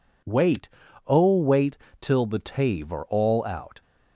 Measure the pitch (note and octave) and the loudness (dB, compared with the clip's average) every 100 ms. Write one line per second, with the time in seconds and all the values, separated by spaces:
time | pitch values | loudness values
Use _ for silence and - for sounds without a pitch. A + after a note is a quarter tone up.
0 | _ _ - A#2 F3 C3 - _ - - | _ _ -4 0 2 0 -6 _ -20 -20
1 | - C#3+ F#3 F#3+ C#3+ C#3 C#3+ - - - | 0 4 4 2 2 2 0 -6 -20 -16
2 | - C3 A2+ G#2 - - C3+ F2 D2+ D#2+ | -2 0 0 -4 -6 -4 -2 -2 -6 -10
3 | - G#2 G#2+ A2+ G#2+ E2+ - - _ _ | -4 -2 0 0 -4 -10 -12 -20 _ _
4 | _ | _